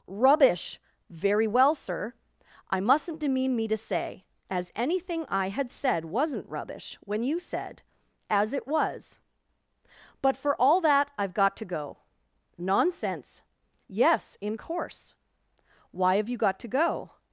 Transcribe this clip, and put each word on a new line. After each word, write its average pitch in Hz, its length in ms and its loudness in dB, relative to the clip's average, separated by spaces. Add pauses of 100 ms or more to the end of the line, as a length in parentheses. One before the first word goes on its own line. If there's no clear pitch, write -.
"Rubbish!" 247 720 4 (300)
"Very 202 380 0
well, 240 280 4
sir. 185 380 -4 (560)
I 185 100 -2
mustn't 294 400 2
demean 262 360 0
me 226 120 0
to 214 100 0
say 147 480 -2 (240)
as 180 260 -4
anything 330 540 -2
I 190 200 -2
had 240 220 -4
said 185 340 0
wasn't 240 440 -2
rubbish - 520 -8
when 214 220 -4
you 302 160 -2
said - 440 -6 (460)
as 214 240 2
it 269 140 -4
was 240 520 -2 (1040)
But 269 160 2
for 285 220 -2
all 320 220 4
that, 285 360 2
I've 196 160 -4
got 196 240 2
to 220 80 -8
go." 165 320 -6 (600)
"Nonsense." 190 840 0 (460)
"Yes, 233 540 0
in 208 160 -4
course." - 580 -8 (760)
"Why 185 260 2
have 208 120 0
you 247 80 -4
got 208 220 2
to - 80 -10
go?" 226 440 -2 (220)